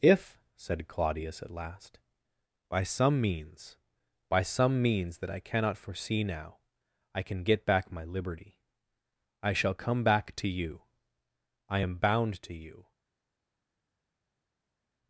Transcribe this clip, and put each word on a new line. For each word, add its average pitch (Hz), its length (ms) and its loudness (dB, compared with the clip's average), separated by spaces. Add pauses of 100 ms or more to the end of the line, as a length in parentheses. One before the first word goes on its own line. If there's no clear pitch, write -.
If," - 380 6 (160)
said 82 320 -6
Claudius 80 560 -4
at - 80 -14
last," 85 480 -12 (680)
by 95 120 0
some 131 400 2
means, 82 560 -4 (520)
by 95 120 4
some 127 400 2
means 98 380 0
that 90 100 -8
I 95 100 -6
cannot 110 380 -2
foresee 107 460 -4
now, 82 340 -6 (560)
I 95 80 -2
can 92 220 -6
get 107 240 4
back 95 240 4
my 82 120 -8
liberty, 90 560 -8 (840)
I 101 100 0
shall 95 220 2
come 123 280 -2
back 107 340 2
to - 100 -4
you. 90 380 -4 (840)
I 98 120 0
am 92 180 -2
bound 107 460 0
to 87 100 -12
you. 80 320 -16 (2250)